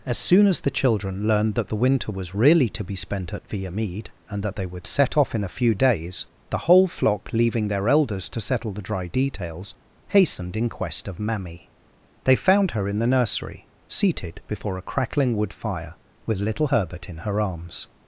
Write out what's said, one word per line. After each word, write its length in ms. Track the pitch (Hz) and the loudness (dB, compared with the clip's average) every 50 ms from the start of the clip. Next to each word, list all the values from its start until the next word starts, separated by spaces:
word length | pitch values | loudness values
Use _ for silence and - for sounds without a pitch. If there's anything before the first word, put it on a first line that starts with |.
| - | -2
As 140 | 143 - | -2 -2
soon 300 | - - - 180 196 208 | 0 4 4 6 6 6
as 140 | 202 175 - | 4 2 2
the 100 | - 135 | -2 -2
children 560 | - - - 127 113 101 92 95 95 95 104 | -2 2 2 2 2 2 -2 -4 -4 -2 2
learned 260 | 107 107 104 107 110 101 | 2 2 4 2 2 0
that 140 | 117 101 | -2 -2
the 80 | - 110 | -2 0
winter 360 | 104 120 127 135 127 - - | 0 2 2 2 2 0 -4
was 220 | 95 95 92 85 92 | -4 -4 -6 -4 0
really 360 | 101 113 143 170 170 135 107 | 4 4 6 6 6 2 0
to 140 | - - 92 | 0 -6 -6
be 120 | 87 98 | -4 -4
spent 380 | - - - 104 98 92 85 107 | -4 -2 -2 -4 -4 -4 -4 -6
at 140 | - - | -8 -6
Viamede, 600 | - - 95 95 90 85 104 113 98 87 101 113 - - _ _ - | -6 -6 -4 -4 -4 -4 -2 -4 -2 -4 -6 -8 -10 -18 _ _ -8
and 120 | 104 101 98 | -6 -4 -4
that 120 | 104 - | -4 -4
they 100 | - 95 | -4 -6
would 220 | 90 90 87 - | -6 -6 -4 -2
set 280 | - - - 139 - - | 0 2 2 2 2 2
off 200 | 151 139 - - | 0 0 2 0
in 80 | 107 101 | -4 -4
a 140 | 90 - | -4 -2
few 180 | - 123 117 107 | 0 2 2 2
days, 500 | 95 131 131 110 80 80 87 92 - - - _ _ _ _ | 2 2 2 2 0 -4 -6 -6 -6 -8 -8 _ _ _ _
the 160 | - - - | -4 -2 4
whole 220 | - 180 185 190 | 6 6 6 6
flock 440 | 180 - - 135 110 104 98 _ - | 4 0 2 2 2 2 0 _ -2
leaving 360 | - 113 117 117 107 117 107 | 0 2 2 2 2 0 0
their 200 | 101 101 98 98 | 0 0 0 2
elders 400 | 110 139 156 151 107 104 90 - - | 4 4 4 2 0 -2 -4 -4 -4
to 120 | - 117 | -4 -2
settle 320 | - - 139 117 - 110 95 | -2 0 -2 -2 -2 -4 -6
the 80 | 104 | -6
dry 260 | 92 - 107 92 90 | -6 -4 -4 -4 -4
details 680 | 87 - 131 135 135 - - 98 85 80 85 98 - - _ _ _ _ _ _ - | -2 0 0 0 0 -2 -6 -6 -6 -6 -8 -10 -10 -12 _ _ _ _ _ _ 2
hastened 480 | - 202 190 - - - 90 92 95 | 4 4 6 6 2 -2 -4 -4 -2
in 120 | 107 120 117 | -2 -2 -2
quest 380 | - - 101 82 - - - | -2 -4 -4 -2 -2 -4 -4
of 120 | 104 87 90 | -6 -6 -4
"mammy." 520 | 104 107 113 101 92 85 82 85 _ _ _ _ _ _ _ _ _ _ _ _ _ | -4 -4 -4 -4 -6 -10 -12 -14 _ _ _ _ _ _ _ _ _ _ _ _ _
They 120 | - 131 | 2 2
found 360 | - - - 190 202 196 - | 4 4 2 4 4 2 0
her 180 | - 107 98 101 | 0 -2 -2 0
in 100 | 101 107 | 0 0
the 80 | 117 | 2
nursery, 600 | 120 131 131 120 - - - 92 85 85 90 _ _ _ _ _ | 2 2 2 2 0 0 -4 -4 -8 -12 -14 _ _ _ _ _
seated 540 | _ - - - 196 - - - 85 - - - | _ 0 2 2 2 2 0 -6 -6 -8 -12 -8
before 300 | - 107 - - 107 92 | -8 -8 -4 -4 -4 -4
a 100 | 92 - | -4 -8
crackling 500 | - - 139 131 - - 143 135 127 117 | -4 -2 -2 -2 0 0 0 2 2 2
wood 160 | 104 107 104 - | 0 0 -2 -4
fire, 440 | - - 110 95 82 80 82 - _ _ _ _ _ _ | -6 -4 -4 -4 -4 -6 -8 -12 _ _ _ _ _ _
with 140 | - 110 92 | -2 -2 0
little 280 | 101 107 107 - 156 | 0 -2 0 0 0
Herbert 440 | 139 147 113 92 82 87 85 - - | 2 2 0 0 0 -6 -10 -8 -10
in 100 | 85 80 | -10 -8
her 220 | 80 107 98 104 | -6 -2 -2 0
arms. 480 | 107 95 87 80 85 85 - - - - _ _ _ | -2 -2 -4 -8 -8 -8 -8 -8 -10 -10 _ _ _